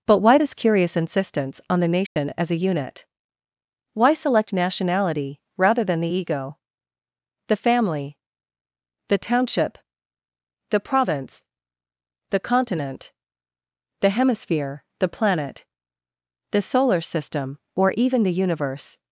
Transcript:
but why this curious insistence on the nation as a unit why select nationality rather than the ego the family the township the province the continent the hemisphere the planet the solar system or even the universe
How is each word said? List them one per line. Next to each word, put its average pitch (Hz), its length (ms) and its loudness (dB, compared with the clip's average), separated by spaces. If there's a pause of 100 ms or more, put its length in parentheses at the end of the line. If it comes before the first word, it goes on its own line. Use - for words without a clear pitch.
but 208 140 6
why 226 180 6
this 294 200 2
curious 196 420 2
insistence 165 720 -2
on 180 120 2
the 170 80 2
nation 170 500 -2
as 165 120 -4
a 170 60 0
unit 170 480 -4 (880)
why 254 200 4
select 240 380 0
nationality 180 880 -2 (160)
rather 214 280 2
than 175 160 0
the 170 80 -2
ego 160 520 -4 (920)
the 214 100 0
family 170 600 -2 (920)
the 196 100 2
township 240 580 -2 (920)
the 208 80 2
province 185 640 -4 (880)
the 190 80 0
continent 165 720 -4 (880)
the 196 80 4
hemisphere 185 760 -2 (160)
the 180 100 2
planet 185 560 -4 (840)
the 208 120 0
solar 247 380 2
system 143 580 -6 (160)
or 190 160 2
even 247 320 0
the 185 100 2
universe 151 640 -2 (140)